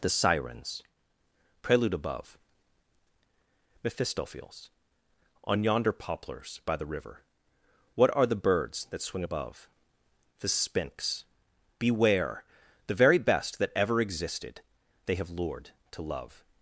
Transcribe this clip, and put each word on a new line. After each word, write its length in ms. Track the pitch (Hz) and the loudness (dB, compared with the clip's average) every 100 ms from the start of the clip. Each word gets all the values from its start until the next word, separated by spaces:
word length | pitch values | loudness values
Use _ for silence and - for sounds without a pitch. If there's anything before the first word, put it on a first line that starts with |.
{The 80 | - | 0
Sirens 720 | - 95 82 62 60 - - - _ _ _ _ _ _ _ | 2 2 2 -2 -12 -12 -14 -16 _ _ _ _ _ _ _
prelude 320 | - 123 117 | 2 4 4
above.) 460 | 87 73 64 - - _ _ _ _ _ _ _ _ _ _ _ _ _ _ | -2 -4 -8 -10 -20 _ _ _ _ _ _ _ _ _ _ _ _ _ _
MEPHISTOPHELES. 880 | 117 - 123 - 71 64 - - - _ _ _ _ _ _ _ | -8 -4 -4 -4 -8 -12 -16 -20 -20 _ _ _ _ _ _ _
On 200 | - 104 | -2 0
yonder 280 | 107 110 110 | 2 2 0
poplars 680 | - - 82 - 64 - - | -2 -8 -8 -8 -12 -14 -8
by 100 | - | -4
the 120 | 80 73 | -4 -4
river, 360 | 76 55 - _ _ _ _ _ _ _ | -8 -10 -20 _ _ _ _ _ _ _
What 220 | - 127 | 4 4
are 100 | - | 4
the 100 | 123 | 0
birds 500 | 107 95 90 65 - - | 2 2 2 0 -8 -10
that 120 | 90 | -10
swing 220 | - 92 | -8 -6
above 480 | 85 80 62 - - _ _ _ _ _ _ _ | -4 -4 -6 -12 -20 _ _ _ _ _ _ _
the 80 | - | -4
SPHINX. 760 | - - - 82 - - - - _ _ _ _ _ | -2 -2 -2 -4 -8 -8 -8 -14 _ _ _ _ _
Beware! 680 | 117 113 110 95 71 - _ _ _ _ - | 0 4 6 4 0 -6 _ _ _ _ -6
The 80 | |
very 240 | 98 127 175 | 6 8 8
best 400 | 120 87 - - | 4 2 0 -2
that 140 | 95 | -2
ever 260 | - 104 117 | 2 2 2
Existed 600 | 107 82 82 - - - _ _ _ _ - | 0 -4 -6 -6 -12 -16 _ _ _ _ -4
they 100 | 90 | -2
have 140 | 87 | -2
lured 400 | 85 85 65 - _ _ | -4 -4 -6 -14 _ _
to 100 | - | -10
love. 420 | 76 69 60 - _ _ | -8 -8 -10 -20 _ _